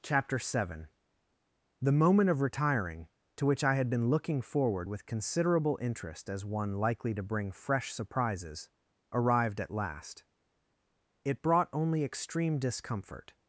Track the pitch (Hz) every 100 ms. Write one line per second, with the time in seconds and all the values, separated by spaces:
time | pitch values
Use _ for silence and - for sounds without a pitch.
0 | - 143 - 127 - 123 92 80 78 _
1 | _ _ _ _ _ _ _ _ 135 143
2 | 160 202 190 147 139 - 147 127 90 80
3 | 82 _ _ - 143 139 139 135 127 120
4 | 117 151 - 143 - 147 127 95 92 101
5 | - 113 - 165 170 170 151 - 123 113
6 | 85 80 - 98 101 107 101 98 110 117
7 | 117 107 98 107 101 - - 135 - -
8 | 104 135 120 95 85 78 - _ _ _
9 | _ 123 120 120 117 104 98 104 95 76
10 | - - _ _ _ _ _ _ _ _
11 | _ _ 139 131 160 170 170 151 160 160
12 | 139 - - 165 165 147 127 - - 110
13 | - 65 - _